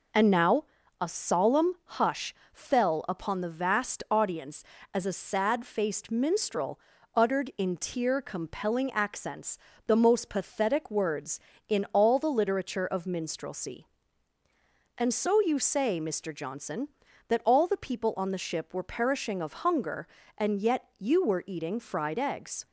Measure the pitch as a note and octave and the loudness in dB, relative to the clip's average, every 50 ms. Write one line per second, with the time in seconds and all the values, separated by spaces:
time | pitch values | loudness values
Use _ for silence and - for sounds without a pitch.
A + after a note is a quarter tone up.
0 | _ _ - A3 A3+ G#3 F#3+ E3+ E3+ F3 G#3+ D4+ - _ _ _ _ _ _ _ | _ _ 2 6 6 6 6 6 6 6 4 2 0 _ _ _ _ _ _ _
1 | F3+ E3+ - - - - F#3 F3 F#3+ A3+ C4 D4+ E4 F4+ F4+ _ _ _ - - | -8 -6 -6 -10 -2 0 2 4 4 4 4 4 2 2 0 _ _ _ -2 0
2 | A3+ F3 D3 - - - - _ _ _ _ - - - C#4 B3 G#3+ F3 D#3+ D#3 | 0 0 0 -2 -8 -10 -12 _ _ _ _ -20 -4 2 4 4 4 4 2 -2
3 | - - F#3 - - - G3 F#3 F3+ E3+ D#3+ D#3 F3 F3+ G3 A#3 C4 - - - | -2 -6 -6 -4 -4 -4 -4 -2 -4 -6 -6 -4 0 2 2 0 0 -4 -10 -10
4 | - _ A3 G#3+ A3 F#3+ F3 D#3+ C3+ C#3 D#3 - - - - - - _ - G3 | -4 _ 2 2 2 2 0 -6 -8 -10 -14 -16 -20 -20 -20 -20 -20 _ -6 -2
5 | F3+ G3 F3 - - - - F#3+ F#3+ G#3 A#3 A#3+ A#3 - - - G#3 G#3+ G3+ - | -2 -2 -4 -6 -8 -4 -2 0 2 2 0 -2 -4 -8 -4 -2 -2 -2 -2 -6
6 | - - A3+ A#3 C4 D#4 F#4 G#4+ - - - - C#3 C3+ C#3+ _ _ _ _ _ | -6 -4 -2 0 2 2 0 0 -2 -2 -4 -4 -4 -4 -6 _ _ _ _ _
7 | - _ _ A#3 A3+ A3+ C4+ C#4 C4+ B3 - - F#3+ F#3 F3+ - - - - B3 | -20 _ _ 2 2 4 2 -2 -2 -4 -4 -2 -2 -2 -2 -4 -6 -8 -4 -2
8 | A#3+ B3 C4 C#4 C4 - - F3 E3 D#3 - - - G#3+ A#3 B3+ C4+ C4+ - G#3 | 0 0 0 -2 -4 -6 -6 -6 -6 -6 -8 -4 -2 -2 0 0 -2 -2 0 -2
9 | G#3 G3+ - - - D#3 C#3+ D3+ - - - _ - - - - _ - A3 A3+ | -2 -2 -6 -10 -10 -10 -10 -8 -10 -12 -14 _ -18 -20 -20 -12 _ 2 4 6
10 | A#3 A#3 A#3+ A3+ - _ - G3+ F#3 - - - G#3+ A3 C4 D#4 - - G#3 G#3 | 6 6 6 4 0 _ -6 -6 -6 -6 -2 0 0 2 2 0 -2 -2 -2 0
11 | G3 E3+ D3+ C#3+ D3 D3+ - - _ - _ _ _ _ G#3+ G3 G3+ - - G3+ | 0 0 0 -2 -6 -8 -12 -12 _ -20 _ _ _ _ 0 0 0 2 4 4
12 | G#3 A3+ B3 C4+ C#4 D#4 C#4 A3+ G#3 G3 G3 F#3+ F3+ - - G3+ F#3 - F3+ F3+ | 6 6 4 4 2 0 2 2 0 2 0 -2 -2 -4 -4 -4 -2 -2 -4 -4
13 | E3+ F#3+ F3+ E3+ D#3+ D#3+ - - - C#3+ D3 - - D3 - - - _ _ _ | -4 -4 -4 -4 -4 -6 -8 -8 -8 -10 -8 -10 -10 -10 -12 -14 -18 _ _ _
14 | _ _ _ _ _ _ _ _ _ _ _ _ _ _ _ _ _ _ _ - | _ _ _ _ _ _ _ _ _ _ _ _ _ _ _ _ _ _ _ 0
15 | A#3+ B3 A#3 - - E4+ G4+ A4 G#4 E4+ D4+ C4 - - - C#4+ C4+ A#3+ F#3 E3 | 0 0 0 0 0 4 4 4 4 4 2 0 0 0 0 0 0 2 0 0
16 | D#3 D#3 D3 - - D#3+ D3 - D3 C3 C3+ C#3+ - - D3+ G3+ C#4 D4 _ _ | -2 -4 -6 -6 -8 -8 -8 -6 -8 -8 -8 -10 -8 -8 -6 -6 -6 -8 _ _
17 | _ _ _ _ _ _ A3+ A#3 - A3 B3 C#4 E4+ F4+ G4+ - - - B3+ G#3+ | _ _ _ _ _ _ -2 0 4 4 6 6 4 2 0 -4 -2 -8 -6 -2
18 | - A3+ - - F#3+ G3 F#3+ F3+ - - - E3 D#3+ _ - F#3 F3+ - - - | -2 -2 -2 -2 -2 -2 -2 -4 -4 -4 -4 -4 -4 _ -8 -8 -8 -8 -4 -2
19 | A#3 B3+ C#4 B3 - - G3+ F#3 E3 D3+ - - - F4 F4+ C#4+ F3+ D3+ - - | 0 0 0 -2 -4 -6 -4 -4 -4 -6 -8 -2 -2 0 0 0 -2 -4 -8 -8
20 | E3+ _ - - - - _ - G#3+ G#3 G#3 G3 G3+ A3+ B3 B3+ _ _ _ _ | -10 _ -20 -20 -20 -20 _ -2 0 0 0 0 0 0 0 0 _ _ _ _
21 | F#3 A3 D#4 F#4 F#4 B3 F#3+ F3 - - F#3+ E3 D#3+ E3 G3+ A#3 - - - E3 | 0 2 2 4 4 2 0 0 -2 -6 -6 -6 -4 -4 -6 -6 -6 -6 -4 -4
22 | D3+ D3+ D#3+ A3 C#4 C#4 E3+ - D#3+ - - - - _ | -2 -2 -2 -2 -2 -4 -4 -6 -10 -12 -12 -12 -12 _